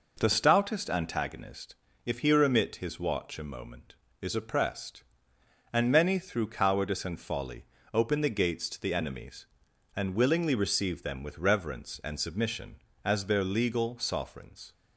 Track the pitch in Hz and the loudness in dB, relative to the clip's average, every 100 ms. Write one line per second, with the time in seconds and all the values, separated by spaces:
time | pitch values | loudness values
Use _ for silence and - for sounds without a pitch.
0 | _ - 110 - 147 185 202 208 - 87 | _ 0 2 4 6 6 4 -6 -2 -2
1 | 82 82 71 62 50 - - - _ _ | -2 -2 -4 -6 -14 -16 -18 -20 _ _
2 | - 117 147 151 139 120 95 - 87 - | -6 0 4 6 6 4 2 -4 -8 -2
3 | 87 69 - - 76 62 60 64 - - | -2 -2 -4 -10 -8 -8 -12 -16 -20 -20
4 | _ _ 95 113 113 147 85 - - - | _ _ -4 -4 -2 0 0 -2 -14 -16
5 | _ _ _ _ _ _ _ 117 120 147 | _ _ _ _ _ _ _ 0 4 4
6 | 180 190 - 120 110 - 98 98 95 95 | 4 0 -2 -4 -4 0 2 2 0 -2
7 | 92 85 - 76 67 58 - _ _ 110 | -4 -8 -4 -4 -4 -10 -16 _ _ 0
8 | 117 147 151 101 90 80 - - 98 87 | 2 2 0 2 0 0 -6 -6 -2 -2
9 | 76 64 62 - - _ _ _ _ - | -2 -6 -12 -16 -20 _ _ _ _ -4
10 | 95 95 127 170 165 120 95 - 95 85 | -2 2 4 4 2 2 0 0 -2 -2
11 | 73 67 71 76 92 104 82 62 - - | -6 -6 -8 0 2 2 0 -8 -10 -10
12 | 78 76 85 85 110 - 52 53 _ _ | -8 -6 -4 -2 -2 -4 -12 -16 _ _
13 | - 104 98 104 95 104 120 117 117 123 | -2 0 2 2 2 0 0 0 -2 -4
14 | - 82 65 - - - - _ _ | -4 -4 -6 -12 -18 -18 -20 _ _